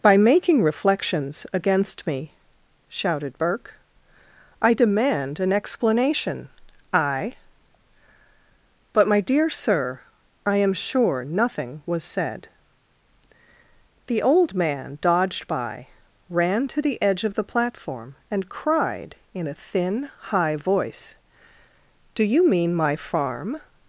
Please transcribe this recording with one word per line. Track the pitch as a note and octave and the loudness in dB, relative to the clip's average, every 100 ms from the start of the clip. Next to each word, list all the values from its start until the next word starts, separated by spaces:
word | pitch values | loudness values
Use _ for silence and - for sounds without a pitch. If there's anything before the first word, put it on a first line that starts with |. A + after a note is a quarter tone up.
"By | G#3+ G3 | 6 6
making | G#3+ E4+ - D4 | 6 6 4 4
reflections | D#3+ - G3 G3 - D#3+ C#3 D3+ - | 2 2 0 0 -2 -4 -4 -8 -6
against | F#3 F#3+ F#3+ G3 - - | -2 2 2 0 -4 -6
me," | C3+ D#3 _ _ _ _ _ _ | -6 -8 _ _ _ _ _ _
shouted | - F#3 D3+ C#3+ - | -4 -2 -2 -4 -2
Burke. | E3+ G#3 - - _ _ _ _ _ _ - _ | -2 -2 -8 -20 _ _ _ _ _ _ -20 _
"I | A3+ | 2
demand | A#3 A3+ G3+ C4+ D#3+ C3+ D3+ | 4 4 4 2 0 -2 -2
an | F#3+ | 0
explanation! | G3+ - - A3 A3+ C4+ D#4 - C3 C3 - - - _ | 0 -2 -2 2 2 2 0 -4 -6 -10 -20 -20 -20 _
I" | F3+ C#3+ C3+ G3 - - _ _ _ _ _ _ _ _ _ _ _ _ _ _ | 0 0 -2 -4 -10 -20 _ _ _ _ _ _ _ _ _ _ _ _ _ _
"But | G#3+ G#3 | 0 4
my | G#3 | 2
dear | G3 C#4 D#4+ | 2 0 0
sir, | - - E3+ B2+ C3+ - _ _ _ - | -2 0 0 -2 -8 -16 _ _ _ -2
I | G3+ | 2
am | G3 | 0
sure | F#3+ - C4 A3 C3 | 0 -2 0 2 0
nothing | C3 F3 A#3+ - B2 D3+ | -2 -2 -2 -2 -8 -10
was | - E3+ | -6 -6
said" | - - C#3+ A2 - _ _ _ _ _ _ _ _ _ _ _ _ _ _ _ - | -4 -4 -4 -6 -14 _ _ _ _ _ _ _ _ _ _ _ _ _ _ _ -2
The | A3+ | 0
old | B3 E4+ F4 | 4 4 2
man | F#3 E3 C#3 B2+ C#3+ | 0 0 -2 -8 -2
dodged | F3 F3 F#3 - - | 2 2 2 -4 -6
by, | D3 A#2 - - _ _ _ _ | -4 -4 -8 -16 _ _ _ _
ran | E3+ E3+ G#3 C4 | 0 2 0 -2
to | - | -2
the | C#4+ - | -2 0
edge | G3+ F#3 | 0 0
of | A3 | -2
the | G3 | -4
platform, | G3+ A#3+ A#3+ - - B2 A#2 C#3+ _ | -2 -2 -2 -6 -10 -10 -12 -18 _
and | G3+ F#3 | -6 -6
cried | - D4+ D#4+ D3+ F#2 D#2+ - _ | -6 0 0 0 -4 -10 -18 _
in | F#3 D#3+ | -8 -8
a | D3 | -8
thin, | - F#3+ F3+ A3 C#4+ - - | -4 -2 0 -2 -6 -14 -4
high | F#3+ D#3+ D3+ | -2 0 -2
voice, | F3+ F#3+ A2+ - - - _ _ _ _ _ _ _ _ _ | 0 0 0 -8 -16 -18 _ _ _ _ _ _ _ _ _
"Do | - | -2
you | G#3+ C#4 F4+ | 2 4 4
mean | F3+ E3+ | 2 2
my | F3 D3+ D3+ | 0 0 -2
farm? | - E3 C#3 B2 E3+ D4+ - _ | -4 -2 -2 -4 -8 -10 -14 _